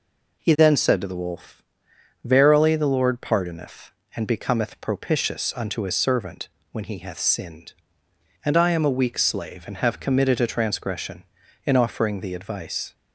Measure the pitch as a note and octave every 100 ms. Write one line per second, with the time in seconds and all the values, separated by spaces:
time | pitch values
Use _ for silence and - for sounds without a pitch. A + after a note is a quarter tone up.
0 | _ _ _ _ - D3+ D#3 D3 - G2
1 | F#2 F2+ F2 E2+ - - _ _ _ _
2 | _ _ A#2 C3 C#3+ D3+ D#3 D#3 D3 C3
3 | B2+ B2 - G#2 F2 E2+ E2+ - - _
4 | _ - G#2+ A2+ - A#2+ G#2+ - - G#2
5 | - D#3 - - - - G#2+ - G2 -
6 | - B2+ F#2+ F2+ - _ _ A2+ G2+ F#2+
7 | F2+ E2 - - F2+ D#2+ - _ _ _
8 | _ _ _ _ D3 D#3+ F3 E3+ D3+ B2+
9 | B2 - - G2+ E2+ F2 F#2+ G2 B2 -
10 | - C3 C3+ A#2+ A#2+ - A2 - G2 F2+
11 | - F2 _ _ _ _ - C3 A#2+ -
12 | A2 G2+ F#2+ F2+ - G2+ E2 - - _
13 | _